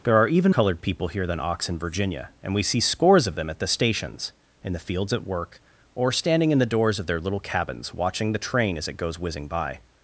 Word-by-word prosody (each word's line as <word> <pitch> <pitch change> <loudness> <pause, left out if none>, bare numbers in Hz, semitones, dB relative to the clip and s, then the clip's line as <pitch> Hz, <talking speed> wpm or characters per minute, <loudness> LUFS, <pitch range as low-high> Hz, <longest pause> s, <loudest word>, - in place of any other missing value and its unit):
There 115 -2 +5
are 110 +1 +7
even 185 +3 +5
colored 100 - +3
people 90 -2 -3
here 95 0 -3
than 85 -2 -3
Ox 85 +2 -2
in 85 - -4
Virginia, 85 -2 -4
and 95 +1 -4
we 100 - +2
see 120 - +2
scores 175 - +6
of - - -5
them 80 0 -4
at 80 - -11
the - - -3
stations, 115 -5 0 0.3
in 95 - -5
the 85 - -6
fields 100 +5 -3
at 115 - -3
work, 85 -3 -6 0.3
or 125 +1 +1
standing 160 +5 +3
in 145 - +4
the 125 - +5
doors 110 -2 +2
of 100 - -6
their 85 -1 -1
little 95 +3 -3
cabins, - - -4
watching 95 +5 -1
the 110 - -2
train 105 -8 0
as 75 - -4
it - - -9
goes 85 -1 -5
whizzing 80 -5 -6
by. 80 -4 -4
95 Hz, 245 wpm, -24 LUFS, 85-115 Hz, 0.3 s, are